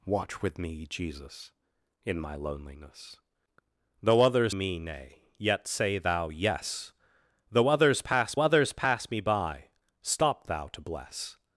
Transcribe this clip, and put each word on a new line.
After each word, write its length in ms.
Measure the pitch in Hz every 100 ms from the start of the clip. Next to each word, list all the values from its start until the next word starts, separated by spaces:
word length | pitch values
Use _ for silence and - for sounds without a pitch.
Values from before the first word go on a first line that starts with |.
Watch 360 | - 98 92 -
with 160 | 98 -
me, 300 | 82 80 78
Jesus, 640 | - 85 71 69 - - _ _ _ _ _
in 140 | 113 85
my 160 | 76
loneliness: 800 | 73 73 71 71 69 76 - - - _ _ _ _ _ _ _ _
Though 200 | 107 117
others 340 | 127 123 113
me 280 | 98 95 85
nay, 440 | 82 71 69 - _ _
yet 300 | 104 101 -
say 320 | - 104 98
Thou 300 | 87 85 80
yes; 640 | 80 104 90 - - - _ _ _ _ _ _
Though 160 | 113 127
others 340 | 147 151 127
pass 400 | - 127 113 -
others 320 | 156 160 131
pass 380 | - 135 120 -
me 100 | 110
by, 500 | 101 104 85 71 - _ _ _
stop 440 | - - 151 127 -
Thou 220 | 78 71
to 120 | -
bless. 580 | 85 78 - - - - _